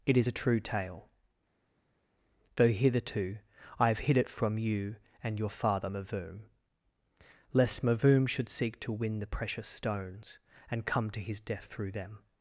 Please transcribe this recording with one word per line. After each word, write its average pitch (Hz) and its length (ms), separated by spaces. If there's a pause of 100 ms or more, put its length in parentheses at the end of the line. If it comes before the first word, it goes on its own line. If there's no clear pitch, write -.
It 127 140
is 123 120
a 123 40
true 117 300
tale, 92 480 (1500)
though 117 180
hitherto 110 640 (420)
I 120 80
have 113 220
hid 135 60
it 123 120
from 107 280
you 107 400 (260)
and 110 160
your 107 120
father, 98 400
Mavoom, 98 640 (1040)
lest 127 320
Mavoom 131 420
should 123 220
seek - 320
to - 100
win 110 300
the 101 60
precious - 420
stones 101 680 (300)
and 117 160
come 110 260
to 107 100
his 101 180
death - 260
through 95 280
them. 101 260 (220)